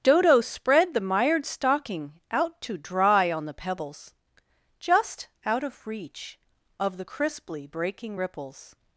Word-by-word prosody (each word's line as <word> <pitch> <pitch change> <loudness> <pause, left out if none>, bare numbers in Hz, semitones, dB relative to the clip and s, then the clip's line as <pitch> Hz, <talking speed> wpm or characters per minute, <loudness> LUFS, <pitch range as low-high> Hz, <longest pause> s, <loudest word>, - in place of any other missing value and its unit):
Dodo 295 -1 +8
spread 315 +9 +3
the 235 - +2
mired 245 +12 +2
stocking 210 - -2
out 335 0 -1
to 220 - -6
dry 185 +3 +3
on 160 -2 -4
the 150 - -9
pebbles, 155 -4 -8 0.6
just 370 +5 +2 0.2
out 225 +5 0
of 280 -3 -8
reach 220 0 -10 0.4
of 195 -1 -2
the 185 - -8
crisply 290 - -5
breaking 185 +8 -6
ripples. 150 -8 -9
205 Hz, 135 wpm, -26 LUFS, 170-285 Hz, 0.6 s, Dodo